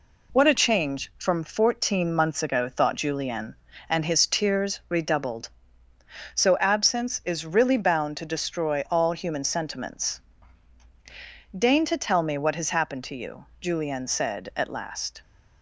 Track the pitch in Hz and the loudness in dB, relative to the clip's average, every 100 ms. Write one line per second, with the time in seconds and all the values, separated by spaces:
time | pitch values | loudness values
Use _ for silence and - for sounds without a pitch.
0 | _ _ _ 247 294 269 - 208 147 139 | _ _ _ 4 6 6 2 2 0 -4
1 | - - - 170 156 - 220 240 - 196 | -10 -4 0 0 -2 2 2 2 0 0
2 | 170 165 160 - 151 127 123 - 127 120 | 0 2 0 0 -2 0 -2 2 2 2
3 | 147 139 135 113 110 131 _ - - 165 | -4 -2 -4 -4 -6 -12 _ -20 -2 -2
4 | 156 165 - - 208 196 202 - _ 170 | 2 0 0 2 2 0 -2 -6 _ -4
5 | 160 151 139 117 - - _ - - _ | 0 0 0 -6 -12 -20 _ -20 -20 _
6 | _ - - - 196 180 190 214 208 240 | _ -18 -10 0 4 4 4 4 2 0
7 | 240 - - 160 160 190 247 262 185 165 | -4 -4 -4 -4 2 4 4 4 4 2
8 | 151 151 160 160 - - 156 143 - 170 | 0 -4 -6 -4 -4 -2 0 0 0 2
9 | 165 170 175 151 139 170 156 135 104 - | 2 0 -4 -4 -2 -2 -4 -6 -8 -6
10 | - - _ _ - - _ - - - | -6 -6 _ _ -20 -20 _ -20 -20 -20
11 | - - - - - 185 240 285 320 339 | -20 -18 -18 -20 -14 0 4 4 2 -2
12 | - 185 160 143 151 151 160 170 156 147 | 2 2 2 0 0 0 -2 -2 -2 -4
13 | - 131 107 - - - 180 165 147 131 | -8 -10 -10 -12 -20 -8 -4 -2 -2 -4
14 | 127 - 131 101 95 - - 123 101 - | -4 -2 -2 -2 -6 -4 -4 -4 -8 -8
15 | - - - _ _ _ | -10 -12 -20 _ _ _